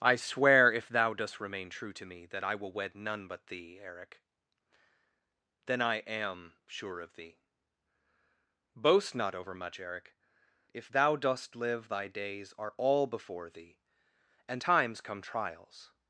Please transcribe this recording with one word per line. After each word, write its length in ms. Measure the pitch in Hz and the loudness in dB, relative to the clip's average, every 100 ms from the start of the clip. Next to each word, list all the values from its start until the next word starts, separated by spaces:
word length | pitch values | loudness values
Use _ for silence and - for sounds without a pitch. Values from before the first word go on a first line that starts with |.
"I 120 | 123 | 6
swear, 560 | 123 - - 139 135 123 | 4 0 4 8 10 8
if 180 | 113 - | 6 0
thou 240 | 117 113 | 2 2
dost 260 | 104 107 - | 0 -6 -6
remain 300 | 101 98 90 | -8 -8 -8
true 240 | - 107 | -10 -10
to 120 | - 92 | -12 -14
me, 180 | 87 | -16
that 180 | 87 98 | -10 -6
I 120 | 95 | -4
will 160 | 104 98 | -4 -4
wed 240 | 98 98 | -4 -6
none 320 | 101 107 107 95 | -6 -8 -8 -8
but 200 | 90 - | -12 -10
thee, 320 | 90 85 92 | -14 -14 -16
Eric." 440 | 98 87 87 - _ _ _ _ _ _ _ _ _ _ _ _ _ _ - | -16 -16 -18 -20 _ _ _ _ _ _ _ _ _ _ _ _ _ _ -4
"Then 120 | 123 | 0
I 180 | 117 110 | 0 0
am 600 | - 110 104 90 85 _ | -4 -6 -4 -6 -14 _
sure 340 | _ - 101 87 | _ -10 -8 -8
of 140 | 85 | -12
thee." 240 | - 82 _ _ _ _ _ _ _ _ _ _ _ _ _ _ | -16 -20 _ _ _ _ _ _ _ _ _ _ _ _ _ _
"Boast 380 | 120 127 196 - | 0 4 4 2
not 220 | 127 101 | -2 -2
overmuch, 440 | 90 92 92 87 - | -2 -10 -8 -8 -8
Eric: 360 | 90 90 - _ _ _ _ _ _ | -10 -10 -14 _ _ _ _ _ _
if 160 | 120 - | -16 -2
thou 280 | 135 147 151 | 4 4 4
dost 380 | 135 127 - | 2 0 -4
live 340 | 117 120 117 110 | -6 -2 -2 -2
thy 200 | 101 101 | -6 -4
days 460 | 101 101 101 98 - | -6 -8 -8 -12 -10
are 160 | 107 - | -10 0
all 280 | 131 143 135 | 2 4 2
before 440 | 113 - 87 85 | -2 -8 -10 -10
thee, 280 | 82 85 _ _ _ _ _ _ _ - | -14 -20 _ _ _ _ _ _ _ -8
and 140 | 127 | -4
times 440 | 170 170 123 107 | 4 4 4 -4
come 180 | - 104 | -8 -10
trials." 720 | - 117 98 82 - - - _ | -6 -4 -4 -6 -18 -20 -20 _